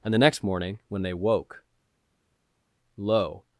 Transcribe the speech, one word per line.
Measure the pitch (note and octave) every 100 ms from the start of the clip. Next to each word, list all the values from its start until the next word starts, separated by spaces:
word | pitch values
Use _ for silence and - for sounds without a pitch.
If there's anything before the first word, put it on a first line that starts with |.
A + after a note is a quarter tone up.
And | A2
the | A2
next | D3 -
morning | G2+ F2+ F2+ G#2+ _
when | G2+
they | F#2
woke, | F2+ G#2 G#2 - - _ _ _ _ _ _ _ _ _ _ _ _ _ -
lo! | G2+ A2 E2+ - _